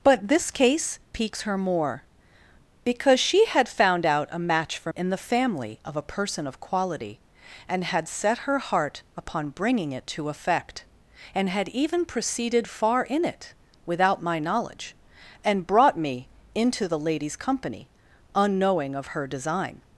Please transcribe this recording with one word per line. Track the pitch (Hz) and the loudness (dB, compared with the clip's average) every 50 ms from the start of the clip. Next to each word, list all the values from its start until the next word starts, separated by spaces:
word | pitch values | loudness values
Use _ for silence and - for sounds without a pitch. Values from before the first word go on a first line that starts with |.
| _ | _
But | 277 269 196 190 | 6 4 4 4
this | 202 277 359 - - | 2 2 2 2 -2
case | - - 277 240 285 320 - - - - - _ - | 0 4 4 4 4 2 -2 -6 -8 -12 -16 _ -6
piques | - 226 214 - - - | -6 -6 -4 -4 -6 -6
her | 220 196 | -4 -4
more, | 190 190 185 180 170 156 139 113 - - _ _ _ _ _ _ _ - - - - - _ _ _ _ | -2 0 0 0 2 0 0 -2 -6 -12 _ _ _ _ _ _ _ -20 -20 -20 -20 -20 _ _ _ _
because | 240 247 - - 277 262 254 | -2 -2 2 4 4 4 6
she | - - - 381 440 | 4 4 6 4 4
had | - - 311 247 - | 6 6 2 2 2
found | - - 208 190 180 175 165 | 2 2 4 4 4 2 2
out | 160 147 147 139 - | 2 2 2 0 -2
a | - 170 | -6 -4
match | 175 170 165 160 160 - - - | 0 0 0 0 0 -2 -10 -8
for | - - - | -8 -8 -6
in | - 175 185 | -4 -2 -2
the | 190 185 - | -2 -4 -2
family | - 233 240 262 254 196 139 120 107 110 - - | -2 0 0 2 0 -2 -4 -6 -8 -10 -12 -12
of | - 143 | -8 -8
a | 151 143 | -8 -8
person | - - - 202 196 - - 151 | -6 -6 -4 -4 -4 -4 -6 -6
of | 135 - - | -8 -8 -12
quality, | - - - 185 185 185 156 - 117 104 104 _ _ _ _ - - - - - - | -8 -2 -2 -2 0 -2 -4 -6 -8 -10 -12 _ _ _ _ -20 -20 -20 -20 -20 -6
and | - 185 185 175 | -4 -4 -2 -2
had | 165 185 170 160 | 0 -2 -2 -2
set | - - - - 208 240 - | -2 -8 -2 0 0 0 0
her | - 285 277 269 | -2 -2 -2 -2
heart | - - 220 175 151 139 - - - _ _ | 0 0 0 0 0 -2 -6 -12 -20 _ _
upon | - - - - 165 151 147 | -14 -12 -6 -4 -4 -4 -4
bringing | 135 - 190 233 262 226 170 143 | -6 -2 0 0 0 0 0 -4
it | 131 123 - | -6 -8 -8
to | - - - 147 151 | -10 -8 -6 -6 -6
effect, | 143 - - 190 170 143 - - - - - _ _ _ _ _ _ - - - - | -8 -4 -2 0 0 0 -2 -8 -18 -18 -20 _ _ _ _ _ _ -20 -20 -6 -4
and | 190 190 185 | -2 -2 0
had | 175 208 190 175 | -2 -2 -4 -4
even | - 247 294 311 349 349 339 | -2 -2 -2 0 0 -2 -2
proceeded | - - 240 214 - - - 233 233 240 233 208 - | -2 -4 -4 -4 -4 -4 -4 -2 2 2 0 0 0
far | - - 220 220 240 254 - | -4 0 0 2 2 2 0
in | - 262 - - | 0 -2 0 0
it, | 185 - _ - - - _ - _ _ _ _ | -2 -4 _ -18 -20 -20 _ -20 _ _ _ _
without | - 175 175 185 190 196 - | -4 2 4 4 4 4 2
my | 165 170 170 | -2 -2 -2
knowledge, | 160 151 165 196 240 196 - - - - - - - - - - - - - - - - | -2 -2 -2 -2 -2 -2 -4 -10 -14 -16 -16 -18 -20 -20 -20 -20 -20 -20 -20 -20 -4 0
and | 208 202 190 170 | 0 0 0 0
brought | - 190 220 - 196 - | 4 6 8 8 8 6
me | 165 156 143 127 123 127 - - - - - - | 2 -4 -4 -4 -6 -10 -16 -20 -20 -20 -6 -2
into | 208 233 247 240 - 220 | 0 0 0 2 0 -2
the | 175 170 151 | -2 -2 -2
lady's | 151 165 160 151 151 147 - | 0 0 0 0 -2 -6 -8
company, | - - 262 269 262 - 147 107 90 - _ _ _ _ _ - _ _ _ - | -6 -2 -2 -2 -2 -4 -8 -8 -8 -16 _ _ _ _ _ -20 _ _ _ 0
unknowing | 196 202 208 196 190 190 196 190 170 139 139 135 | 2 2 2 2 2 2 2 2 0 0 -2 -6
of | 139 135 | -8 -8
her | - - 160 143 | -6 -6 -6 -6
design. | 131 143 135 131 156 160 196 170 123 - - _ _ _ | -4 -6 -6 -4 -4 -2 -2 -4 -6 -8 -16 _ _ _